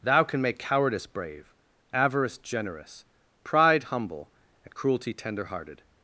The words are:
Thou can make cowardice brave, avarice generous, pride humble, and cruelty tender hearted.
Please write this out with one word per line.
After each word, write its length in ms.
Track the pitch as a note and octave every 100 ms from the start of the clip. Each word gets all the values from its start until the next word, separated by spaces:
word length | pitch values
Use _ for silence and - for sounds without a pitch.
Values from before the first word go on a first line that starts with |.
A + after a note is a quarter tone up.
Thou 200 | B2+ D3
can 180 | D#3 C#3
make 160 | B2+ -
cowardice 480 | - C#3 C#3 G#2
brave, 480 | - G2 E2 D2+ - _ _ _ _
avarice 440 | B2+ C3+ C#3 C3 -
generous, 680 | - A#2 G#2 D#2+ D2+ - _ _ _ _
pride 420 | - D#3 D#3+ D#3
humble, 460 | C3 B2 G#2 D#2 D2+ _ _ _
and 120 | -
cruelty 420 | - C3+ B2 A#2
tender 300 | A2 A2 G#2
hearted. 380 | F#2+ F#2 D#2 D2 _ _